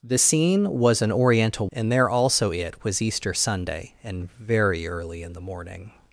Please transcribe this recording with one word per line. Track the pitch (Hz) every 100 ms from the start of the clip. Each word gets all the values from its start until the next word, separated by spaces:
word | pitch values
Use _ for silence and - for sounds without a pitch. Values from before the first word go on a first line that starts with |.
The | 117 127
scene | - 156 165 196 202 131
was | 120 113
an | 110
Oriental | 113 127 117 110 - 98
and | 123 110
there | 123 123
also | 120 131 - 104
it | 85 85 -
was | 113 92
Easter | 110 - 98
Sunday, | 87 - 98 90 80 - _
and | 110 92 92 120
very | 110 113 101 85 82
early | 85 85 85
in | 85
the | 87
morning. | 92 90 87 92 104 - _